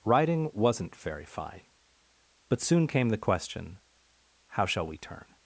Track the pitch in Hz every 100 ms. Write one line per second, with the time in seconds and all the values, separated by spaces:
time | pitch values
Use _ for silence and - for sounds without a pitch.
0 | 110 127 160 165 156 104 117 117 82 -
1 | - 76 73 - 78 - _ _ _ _
2 | _ _ _ _ _ - - 170 156 135
3 | 120 107 - 90 - 87 82 92 _ _
4 | _ _ _ _ _ - - - 80 78
5 | - 76 - _